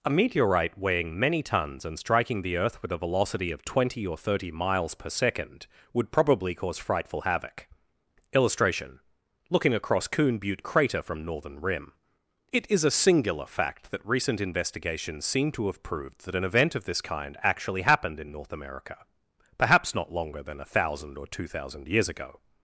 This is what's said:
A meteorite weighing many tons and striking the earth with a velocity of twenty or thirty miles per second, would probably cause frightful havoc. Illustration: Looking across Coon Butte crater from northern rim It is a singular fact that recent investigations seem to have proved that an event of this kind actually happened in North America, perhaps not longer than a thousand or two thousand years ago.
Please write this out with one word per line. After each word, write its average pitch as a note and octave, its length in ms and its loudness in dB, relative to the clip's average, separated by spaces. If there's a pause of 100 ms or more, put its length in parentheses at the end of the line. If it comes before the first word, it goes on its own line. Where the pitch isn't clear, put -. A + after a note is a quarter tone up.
A - 60 -2
meteorite A#2 680 2
weighing F2 400 0
many D3+ 240 0
tons D2 420 -2
and D#2+ 140 -6
striking A2+ 420 2
the F2 160 -2
earth G2 240 -2
with - 100 -6
a F2 60 -2
velocity F2+ 540 0
of D2+ 120 -8
twenty B2+ 420 0
or E2 120 -4
thirty G2+ 320 -2
miles F2 460 0
per - 140 -10
second, - 580 -2 (260)
would A#2+ 180 0
probably G#2 440 4
cause F2+ 240 -4
frightful E2+ 420 -2
havoc. - 460 -2 (680)
Illustration: F#2+ 680 2 (520)
Looking D#3+ 240 4
across G2 320 2
Coon C3 320 2
Butte G2 240 -4
crater B2 400 2
from D#2 200 -6
northern D2+ 380 -8
rim D#2 320 -2 (580)
It A#3+ 180 -2
is E3+ 160 4
a C3+ 60 6
singular G2+ 540 4
fact - 460 -4
that - 140 -8
recent A#2+ 340 0
investigations E2 840 -4
seem C#3+ 260 0
to A2+ 140 -2
have - 180 -4
proved C#2+ 400 -8
that G2+ 120 -6
an F#2 100 0
event A#2+ 300 2
of G#2 100 -6
this F2 160 -4
kind C#2+ 420 -6
actually F#2+ 380 0
happened F2 400 0
in D2 100 -12
North D2 220 -10
America, C#2 420 -12 (640)
perhaps D3 360 4
not E2+ 200 -2
longer D2+ 280 -4
than C#2+ 200 -10
a - 100 -14
thousand D2+ 460 -2
or C#2+ 100 -12
two - 180 -8
thousand C#2+ 440 -10
years G2 180 4
ago. C#2 320 -12 (240)